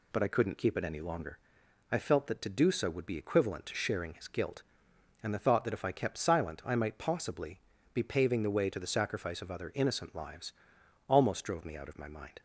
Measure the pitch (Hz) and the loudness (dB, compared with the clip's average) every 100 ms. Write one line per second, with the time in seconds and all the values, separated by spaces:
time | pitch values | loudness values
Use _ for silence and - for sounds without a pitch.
0 | _ 95 98 - 92 - 113 - 87 76 | _ 0 2 4 2 2 0 2 -4 -4
1 | 85 82 76 - _ _ _ _ _ 117 | -4 -4 -6 -12 _ _ _ _ _ -4
2 | - 147 - 110 107 95 175 - 95 82 | 4 2 2 -6 -4 2 4 4 -2 -2
3 | 80 80 - 170 117 80 - - - 98 | -6 -8 2 4 4 -4 -6 -4 -2 -2
4 | 85 - - - 85 - - _ _ _ | -4 -10 -8 -4 -4 -6 -20 _ _ _
5 | _ _ 110 104 135 117 113 104 95 - | _ _ -4 2 4 4 2 -4 -4 -4
6 | 117 - - 165 90 80 117 123 110 - | -6 0 4 4 2 -6 -2 0 0 -2
7 | - 170 - 85 80 87 _ _ _ - | -2 -2 -4 -6 -8 -10 _ _ _ -4
8 | 117 139 131 120 107 101 98 95 90 110 | 0 2 4 2 2 2 0 -2 -2 0
9 | 107 107 87 87 92 87 85 - 135 - | 0 -2 -6 -8 -8 -8 -8 0 0 0
10 | 87 85 76 78 - _ - _ _ _ | -8 -10 -10 -12 -16 _ -20 _ _ _
11 | - 139 123 92 - 87 82 76 71 - | 4 6 6 0 -6 -6 -8 -10 -12 -12
12 | 73 76 69 - | -14 -12 -14 -14